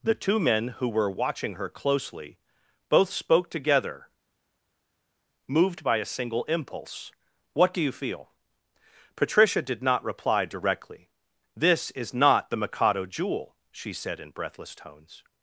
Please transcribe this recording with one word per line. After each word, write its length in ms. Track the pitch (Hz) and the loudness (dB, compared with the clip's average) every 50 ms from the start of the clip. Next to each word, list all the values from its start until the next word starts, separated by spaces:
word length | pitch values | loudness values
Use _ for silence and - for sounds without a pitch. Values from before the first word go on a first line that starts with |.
| - | 2
The 120 | 147 147 | 0 0
two 240 | - - 190 214 220 | 0 0 0 0 2
men, 300 | 180 127 110 110 113 123 113 - | 4 4 2 2 0 -4 -4 -4
who 100 | 131 120 | -4 0
were 220 | 107 110 107 98 | 0 0 0 0
watching 440 | 95 95 120 139 147 - - 113 92 | 0 -2 -2 -4 -2 -4 -6 -8 -6
her 140 | 90 101 92 | -6 -8 -8
closely, 720 | _ - - 143 143 139 - - - 80 78 73 - _ _ _ _ _ _ _ _ _ _ _ | _ -4 -2 0 0 0 -2 -8 -12 -12 -14 -14 -16 _ _ _ _ _ _ _ _ _ _ _
both 220 | 151 165 196 185 | 4 4 4 4
spoke 400 | - - - - 160 180 175 _ | -2 -10 2 4 4 4 4 _
together, 560 | - 156 135 147 143 135 104 87 71 69 - _ _ _ _ _ _ _ _ _ _ _ _ _ _ _ _ _ _ _ _ _ _ _ _ _ _ _ _ - | -10 -4 0 2 2 2 2 -2 -10 -10 -18 _ _ _ _ _ _ _ _ _ _ _ _ _ _ _ _ _ _ _ _ _ _ _ _ _ _ _ _ 0
moved 340 | 135 156 180 190 175 - | 2 4 4 4 0 -2
by 140 | 147 131 117 | 0 0 0
a 80 | 110 101 | 0 -2
single 400 | - - - 123 120 113 117 - | -4 -6 -6 -6 -4 -2 -4 -2
impulse. 680 | - 160 170 139 - 95 80 67 - - - - - _ _ _ _ _ _ _ _ | -2 -2 -2 -2 -6 -10 -10 -10 -10 -14 -14 -14 -16 _ _ _ _ _ _ _ _
"What 200 | _ 143 175 180 | _ 2 2 4
do 80 | 180 185 | 4 -2
you 100 | 160 139 | -2 -2
feel?" 400 | 120 - 139 120 92 71 69 _ _ _ _ _ _ _ _ _ _ _ _ _ _ - _ _ _ | -2 -4 -6 -6 -6 -8 -12 _ _ _ _ _ _ _ _ _ _ _ _ _ _ -20 _ _ _
Patricia 440 | - 147 - - 208 214 196 - 180 | -2 -2 2 6 6 6 6 4 -2
did 220 | 143 123 123 104 | -2 -2 -6 -2
not 220 | 123 131 127 120 - | 0 0 0 0 -2
reply 400 | 113 98 - - 131 110 104 95 | -6 -8 -4 -2 0 0 2 0
directly. 640 | 85 - 92 87 98 95 - - _ 85 82 _ _ _ _ _ _ _ _ _ _ _ | -2 -6 -2 0 0 -2 -2 -6 _ -20 -20 _ _ _ _ _ _ _ _ _ _ _
"This 340 | 110 143 180 175 160 - - | 0 2 2 2 2 0 -10
is 220 | - 135 120 101 | -8 -8 -8 -6
not 380 | - 123 139 143 127 104 - _ | 0 4 6 6 6 4 2 _
the 60 | 117 | -2
Mikado 480 | 110 107 101 - - 120 107 98 98 92 | -2 -2 -4 0 2 2 2 2 2 -4
Jewel," 520 | 95 - - 180 208 147 92 65 - _ _ _ _ | -6 -6 -6 -4 -2 -4 -4 -6 -10 _ _ _ _
she 200 | _ - - 110 | _ -12 -10 -10
said 280 | 90 - - 95 87 78 | -10 -8 -8 -8 -8 -8
in 100 | 78 76 | -12 -16
breathless 460 | _ - 85 78 - - 82 - - | _ -8 -8 -8 -8 -12 -14 -14 -14
tones. 480 | - - 80 73 76 80 _ - - _ _ _ _ | -16 -18 -18 -18 -20 -20 _ -20 -20 _ _ _ _